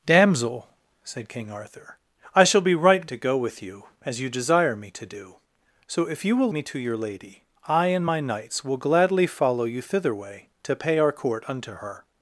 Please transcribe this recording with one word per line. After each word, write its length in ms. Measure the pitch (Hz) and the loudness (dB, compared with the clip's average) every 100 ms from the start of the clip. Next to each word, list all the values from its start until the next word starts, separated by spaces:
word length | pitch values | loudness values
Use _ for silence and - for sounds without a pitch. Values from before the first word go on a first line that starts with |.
"Damsel," 600 | - 170 202 147 117 120 - _ _ _ | 6 6 6 4 -2 -6 -14 _ _ _
said 260 | - - 110 | -14 -14 -12
King 220 | 123 107 | -12 -10
Arthur, 460 | 104 107 - - - _ _ - | -12 -14 -18 -20 -20 _ _ 0
"I 100 | 190 | 4
shall 180 | 185 208 | 6 6
be 140 | 185 | 4
right 300 | 170 180 190 165 | 4 6 4 0
to 80 | 123 | -6
go 220 | 127 131 | -2 0
with 240 | 117 - | -2 -6
you 220 | 98 98 - _ | -16 -16 -20 _
as 160 | 147 117 | -8 -6
you 100 | 131 | -6
desire 460 | 123 123 170 160 104 | -4 2 2 2 -2
me 140 | 101 | -10
to 140 | - 101 | -16 -14
do. 300 | 104 95 87 _ _ _ _ _ | -14 -16 -20 _ _ _ _ _
So, 200 | - 165 | -4 -4
if 160 | 151 | -2
you 120 | 190 247 | 0 2
will 140 | 254 | 0
me 100 | 156 | -2
to 160 | 139 139 | -6 -6
your 180 | 120 113 | -4 -4
lady, 460 | 110 98 101 - _ _ - | -4 -8 -16 -20 _ _ 0
I 200 | 160 180 | 2 2
and 180 | 180 | 0
my 160 | 170 160 | 0 -2
knights 440 | 135 107 113 - | -2 -6 -6 -10
will 140 | 135 135 | -4 -2
gladly 480 | 143 165 185 185 175 | 2 4 4 4 0
follow 380 | - 135 120 | 2 2 2
you 180 | 117 123 | -2 -4
thitherway 640 | - 196 170 104 101 98 _ _ | -4 -2 -2 -4 -10 -16 _ _
to 100 | - | -6
pay 240 | 135 160 160 | -4 0 2
our 140 | 151 | 2
court 320 | - 131 113 - | 0 -4 -4 -6
unto 260 | 131 117 | -10 -10
her." 300 | 95 101 95 _ _ | -12 -12 -12 _ _